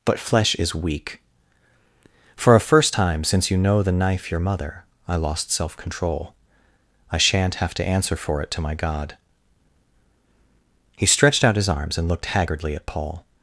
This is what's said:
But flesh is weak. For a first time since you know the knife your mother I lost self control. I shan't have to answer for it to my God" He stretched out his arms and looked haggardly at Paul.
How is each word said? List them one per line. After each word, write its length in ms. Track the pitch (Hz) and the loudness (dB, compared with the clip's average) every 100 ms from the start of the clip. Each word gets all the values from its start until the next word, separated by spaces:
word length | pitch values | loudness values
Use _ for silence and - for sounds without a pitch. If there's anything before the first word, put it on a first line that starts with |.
But 140 | - - | 0 -2
flesh 360 | - 117 104 | 2 2 2
is 180 | - 85 | 0 -2
weak. 480 | 82 85 73 - - _ _ _ _ _ _ _ _ _ _ _ | -2 -4 -4 -8 -16 _ _ _ _ _ _ _ _ _ _ _
For 200 | - - | 0 6
a 40 | 113 | 6
first 360 | - 156 147 | 6 4 4
time 320 | - 92 80 | 0 0 0
since 260 | 80 92 - | 0 0 0
you 60 | 92 | 2
know 260 | 98 104 | 2 2
the 100 | 98 | 2
knife 380 | 90 92 92 - | 2 0 0 -4
your 100 | 85 | -4
mother 440 | 92 98 71 - _ _ - | -2 -2 -6 -12 _ _ -4
I 80 | 87 | -2
lost 340 | 78 80 - | -2 -4 -4
self 260 | - 80 - | -4 -4 -6
control. 580 | 87 - 87 73 76 _ _ _ _ _ _ _ _ | -10 -4 -4 -4 -8 _ _ _ _ _ _ _ _
I 80 | 82 | 0
shan't 380 | - 98 92 - | 2 2 0 0
have 180 | 87 | -4
to 100 | - | -2
answer 320 | 90 95 - 78 | 0 0 0 -4
for 240 | - 73 | -2 -4
it 100 | 78 | -4
to 80 | - | -4
my 140 | 78 | -4
God" 420 | 78 82 76 76 - _ _ _ _ _ _ _ _ _ _ _ _ _ _ _ _ _ | -2 -4 -4 -6 -12 _ _ _ _ _ _ _ _ _ _ _ _ _ _ _ _ _
He 120 | - 101 | -2 0
stretched 380 | - 143 - | 4 4 6
out 120 | 123 104 | 2 4
his 120 | 98 | 0
arms 300 | 73 76 - | -2 -2 -4
and 100 | 82 | -2
looked 180 | 85 - | -2 -2
haggardly 480 | 101 82 76 80 | -2 0 -2 -4
at 120 | 73 - | -6 -8
Paul. 380 | 78 78 82 _ _ | -8 -8 -10 _ _